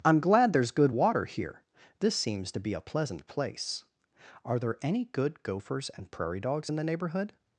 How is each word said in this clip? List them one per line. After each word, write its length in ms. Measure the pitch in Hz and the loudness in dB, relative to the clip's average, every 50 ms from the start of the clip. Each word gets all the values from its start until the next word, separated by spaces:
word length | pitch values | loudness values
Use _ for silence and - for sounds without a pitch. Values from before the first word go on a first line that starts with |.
| - | 6
"I'm 160 | 160 160 156 | 6 6 6
glad 320 | - 175 208 233 254 233 | 6 6 6 6 6 6
there's 200 | 165 139 123 117 | 4 2 2 2
good 200 | - 160 147 139 | 4 4 4 4
water 360 | 113 120 165 214 - 110 95 | 6 4 2 2 2 0 -2
here. 360 | - - - 90 76 - - _ _ _ _ - - _ _ | -2 -4 -6 -6 -6 -8 -16 _ _ _ _ -20 -20 _ _
This 160 | 196 - - | 0 0 0
seems 360 | - - 120 104 98 95 98 | 0 -2 -2 -4 -4 -6 -6
to 100 | - 117 | -8 -6
be 140 | 98 110 98 | -4 -4 -4
a 80 | 80 | -4
pleasant 440 | - - - 151 156 120 92 78 - | -6 -4 -2 -2 -2 -2 -4 -10 -12
place.... 580 | - - 147 139 - - - - - - - - _ _ _ _ _ _ _ - - - - _ | -8 -6 -4 -4 -4 -6 -8 -8 -8 -8 -10 -12 _ _ _ _ _ _ _ -20 -20 -20 -16 _
Are 140 | 127 123 123 | -2 -2 -2
there 180 | 123 113 113 _ - | 0 -2 -4 _ -2
any 220 | 143 196 247 240 | -2 -2 -2 -2
good 360 | - - 139 131 151 160 - | -4 -2 -2 -2 -2 -2 -6
Gophers 480 | _ - 95 98 - - 135 135 135 - | _ -6 -6 -6 -6 -6 -6 -6 -6 -10
and 220 | - - 95 - | -12 -12 -16 -14
Prairie 280 | - - 85 82 87 98 | -6 -6 -4 -4 -4 -4
Dogs 300 | 98 127 143 156 151 | -2 -2 -4 -4 -4
in 80 | - 151 | -4 -4
the 80 | 156 | -4
neighborhood?" 500 | 156 160 165 170 180 165 156 190 202 214 _ _ _ _ _ | -2 -4 -4 -4 -4 -4 -2 -4 -4 -4 _ _ _ _ _